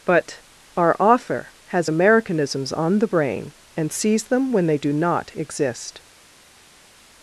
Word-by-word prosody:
But - - +1 0.3
"our 170 -3 +3
author" 235 +6 +2
has 175 -3 -2
"Americanisms" 160 -6 +2
on 170 +7 0
the 230 - +1
brain 155 - -2 0.2
and 155 -2 -3
sees 220 0 0
them 255 0 0
when 185 -5 +2
they 155 -1 +2
do 145 0 -2
not 165 +2 -1
exist. 145 -6 -6
170 Hz, 135 wpm, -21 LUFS, 150-215 Hz, 0.3 s, our